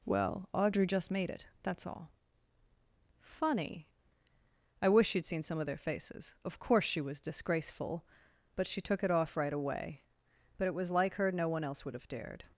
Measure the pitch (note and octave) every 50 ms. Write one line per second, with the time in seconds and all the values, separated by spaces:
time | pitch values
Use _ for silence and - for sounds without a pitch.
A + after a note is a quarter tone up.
0 | _ - G2 G2 G2 F#2 - G3 F#3 _ - - G3 G#3 G3 G3+ F#3+ F3+ F#3+ F#3+
1 | E3+ - F#3+ G3 F#3 - - - - - _ _ - - F3+ - - - - -
2 | E3+ - _ _ _ _ _ _ _ _ _ _ _ _ _ _ _ _ _ _
3 | _ _ _ _ - - - - D#4 D#4 C#4+ G3+ D3+ - - E3+ D3+ _ _ _
4 | _ _ _ _ _ _ _ _ _ _ _ _ _ _ _ _ - F#3+ G3+ A3+
5 | A3 - - F#3 D#3+ - F3 D#3+ D#3 - E3 D#3 D3+ C#3+ C#3 D3 - E3 D3+ D#3+
6 | - - - - - - - _ _ F3 - - - - A#3+ G#3+ - - - C#3+
7 | C#3+ C#3 D3+ D3 - D#3 D3+ - - - E3+ E3 D3+ - - - C#3+ - D#3+ E3+
8 | - _ - - - _ _ _ _ _ _ - F#3 - - G3 - - G3+ F#3
9 | - F#3 F3 E3 D#3+ - - D#3+ C#3+ C#3+ C#3+ D3 C#3+ C#3 - - - - D3+ -
10 | _ _ _ _ _ _ _ _ _ _ _ - G3 F#3+ D3 F3 F#3 F3 F3 F3+
11 | F#3 F#3+ F#3 - G3 F#3+ F3+ F3+ E3+ D#3+ E3 D#3+ D3 C#3 C#3+ - - C#3 B2 B2+
12 | - _ C#3 A#2 - - - - - - -